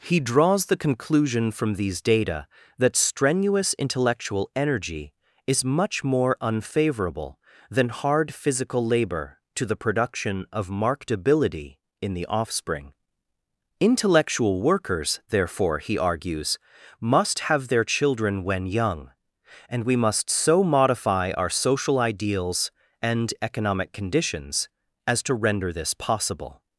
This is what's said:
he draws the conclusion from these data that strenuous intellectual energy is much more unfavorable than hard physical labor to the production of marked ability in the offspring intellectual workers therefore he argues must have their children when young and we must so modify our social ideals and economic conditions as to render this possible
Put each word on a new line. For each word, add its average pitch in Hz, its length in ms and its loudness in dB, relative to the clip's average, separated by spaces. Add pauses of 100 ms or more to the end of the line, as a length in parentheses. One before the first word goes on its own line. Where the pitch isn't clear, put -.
he 175 160 0
draws 156 460 2
the 180 160 -2
conclusion 131 680 2
from 107 240 -2
these 95 260 -2
data 101 460 2 (320)
that - 160 4
strenuous 196 800 2
intellectual 120 800 0
energy 85 580 -4 (320)
is - 180 0
much 151 400 0
more 127 380 2
unfavorable 107 960 -2 (320)
than 120 200 0
hard 147 440 0
physical 127 500 -2
labor 92 540 0 (160)
to - 120 -4
the 98 100 -2
production 104 760 -2
of 98 200 -6
marked 110 400 -2
ability 92 680 0 (220)
in 101 140 -4
the 87 100 -4
offspring 82 680 -4 (840)
intellectual 156 840 2
workers 107 560 0 (100)
therefore 92 480 0
he 92 220 -4
argues 82 580 -4 (420)
must 139 520 0
have 135 160 0
their 117 160 2
children 110 600 0
when 92 220 -2
young 92 460 -2 (580)
and 120 140 -4
we 127 120 2
must 113 360 2
so 170 320 4
modify 123 680 2
our 104 160 -2
social 135 500 0
ideals 101 720 -2 (320)
and 117 400 0
economic 101 500 -2
conditions 92 760 -4 (380)
as 120 160 0
to 135 140 -2
render 104 360 0
this 80 220 -6
possible 85 680 -6 (160)